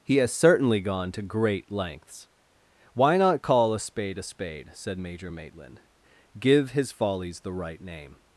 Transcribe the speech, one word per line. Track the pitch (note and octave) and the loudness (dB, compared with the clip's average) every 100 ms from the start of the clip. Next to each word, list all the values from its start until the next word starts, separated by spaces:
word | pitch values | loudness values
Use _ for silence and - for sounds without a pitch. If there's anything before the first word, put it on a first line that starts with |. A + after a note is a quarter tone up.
He | - C#3+ | 2 2
has | B2 | 2
certainly | - E3 D#3 B2+ G#2+ | 4 6 6 4 2
gone | G2 F#2+ F#2 | 0 -2 -4
to | G2 | -6
great | G2 G#2+ A2 G2 - | -6 0 0 0 -4
lengths." | G2+ F2+ D#2+ _ - - _ _ _ _ _ _ | -6 -6 -10 _ -20 -20 _ _ _ _ _ _
"Why | A#2+ C#3 F#3 | 2 4 6
not | F#3+ D#3 | 4 2
call | - B2+ A2+ | 4 4 4
a | A2 | 0
spade | - - G2+ F#2+ | -6 -8 -6 -8
a | |
spade?" | - - F2+ D2+ B1+ | -12 -10 -10 -10 -16
said | - - F#2 | -12 -8 -8
Major | F2+ F2 F2+ | -8 -10 -12
Maitland. | E2 D#2 D#2+ C2 - _ _ _ _ _ G#2+ | -12 -14 -18 -20 -20 _ _ _ _ _ -2
"Give | B2+ D3 C3+ | 4 4 4
his | C3 C3 | -4 -4
follies | - G#2 F#2+ F2+ E2+ | -2 -2 -2 -6 -10
the | G2 | -10
right | F#2 E2 D#2+ | -8 -8 -10
name. | F2 D#2+ C#2+ C#2 _ | -14 -16 -16 -20 _